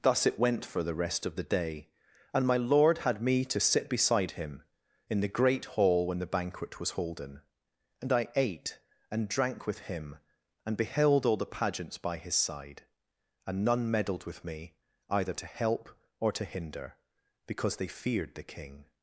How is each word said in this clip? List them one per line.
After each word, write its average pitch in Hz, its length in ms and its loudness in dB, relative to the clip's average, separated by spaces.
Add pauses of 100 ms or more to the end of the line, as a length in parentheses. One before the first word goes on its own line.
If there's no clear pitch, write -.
"Thus - 240 4
it - 140 2
went 120 260 4
for 90 180 -2
the 82 120 -2
rest 85 300 -2
of 82 100 -2
the 87 80 -2
day, 82 460 -2 (440)
and 135 140 2
my 127 100 4
lord 147 420 6
had 107 220 0
me 127 240 2
to - 140 -2
sit - 280 2
beside 104 440 2
him 73 320 -8 (480)
in 104 80 2
the 101 80 2
great 127 380 2
hall 90 420 4
when 90 100 -2
the 90 80 -2
banquet 90 540 -4
was - 120 -4
holden, 73 520 -6 (580)
and 131 100 -2
I 120 240 2
ate 113 440 -2 (320)
and 110 180 -2
drank - 380 -2
with 104 120 -4
him 76 380 -8 (480)
and 107 120 -2
beheld 143 480 4
all 110 120 4
the 98 100 -2
pageants 92 500 -4
by 85 200 -4
his 85 200 -4
side, 71 480 -4 (600)
and 95 200 -2
none 120 260 2
meddled 104 340 0
with - 200 -10
me 80 320 -10 (320)
either 95 240 0
to - 140 -8
help - 420 -2 (320)
or 110 100 2
to 104 140 -6
hinder, 78 520 -8 (480)
because 107 300 -2
they 92 140 -4
feared 95 480 -4
the 76 80 -10
king. 71 400 -14 (180)